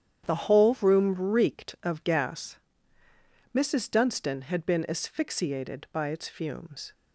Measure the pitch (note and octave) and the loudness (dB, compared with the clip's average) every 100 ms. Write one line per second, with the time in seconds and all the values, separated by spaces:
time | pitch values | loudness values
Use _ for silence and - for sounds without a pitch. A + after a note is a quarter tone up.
0 | _ _ - D#3+ - G#3 G#3+ B3+ G3 G3 | _ _ -4 -4 4 6 6 4 4 4
1 | G3 F#3 F#3 A3+ F3+ - - - F3+ D#3 | 4 0 0 2 2 0 -18 -6 -6 -4
2 | - D#3+ C3 - - - _ _ _ _ | 0 0 -2 -6 -16 -18 _ _ _ _
3 | _ _ _ _ _ B3+ C#4+ C4+ - G#3+ | _ _ _ _ _ -4 -2 -2 0 0
4 | B3+ - D3 C3+ C3 F3 - E3+ - E3 | 2 -2 -4 -6 -4 -4 0 -2 -2 -6
5 | - - D4+ - E3 C3+ C3 C3+ - E3 | -6 -6 -6 -4 -4 -4 -6 -12 -8 -6
6 | D3 D#3 - - D#3 B2 D#3+ C#3 - _ | -4 -6 -10 -8 -8 -8 -12 -16 -18 _
7 | _ | _